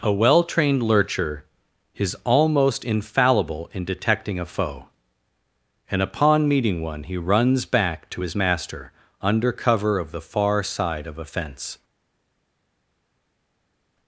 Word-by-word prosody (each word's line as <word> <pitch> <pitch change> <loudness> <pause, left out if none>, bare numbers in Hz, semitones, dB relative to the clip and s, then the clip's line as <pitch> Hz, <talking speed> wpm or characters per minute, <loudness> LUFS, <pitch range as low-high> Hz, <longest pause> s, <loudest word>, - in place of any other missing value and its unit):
A 105 - +2
well 115 +12 +5
trained 145 -6 +1
lurcher 100 -9 0 0.5
is 100 -3 -3
almost 135 +1 +3
infallible 110 - +1
in 90 -2 -6
detecting 105 +1 -1
a 90 - -6
foe, 80 -6 -5 1.0
and 95 - 0
upon 150 +10 +3
meeting 115 - +1
one 75 -2 -7
he 90 +4 -7
runs 120 +9 +2
back 95 -9 0
to 90 - -6
his 90 +1 -5
master 90 -3 -2 0.3
under 110 +5 +1
cover 105 -4 +1
of 80 -4 -6
the 85 - -8
far 105 +4 0
side 85 -6 -4
of 75 0 -12
a 80 - -8
fence. 80 -4 -7
100 Hz, 130 wpm, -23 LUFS, 85-120 Hz, 1.0 s, well